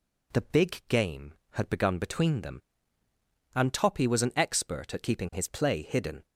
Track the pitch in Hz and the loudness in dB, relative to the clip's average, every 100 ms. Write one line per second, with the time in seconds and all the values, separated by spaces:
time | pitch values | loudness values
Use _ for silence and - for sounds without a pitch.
0 | _ _ _ 123 - 147 180 - _ 120 | _ _ _ -4 2 2 2 -2 _ 2
1 | 95 69 71 - _ - 107 98 98 90 | 2 -4 -14 -18 _ -6 -4 0 0 0
2 | 98 - 165 139 73 65 _ _ _ _ | -4 0 0 0 -4 -12 _ _ _ _
3 | _ _ _ _ _ 127 131 - 202 - | _ _ _ _ _ 0 0 4 2 4
4 | 127 117 123 - 160 - - 73 - - | 2 2 2 0 0 -2 -4 -8 -6 -6
5 | - 110 92 95 85 - 143 87 - 127 | -2 -2 -2 -6 -6 -2 0 0 -2 -2
6 | 80 71 _ | -2 -10 _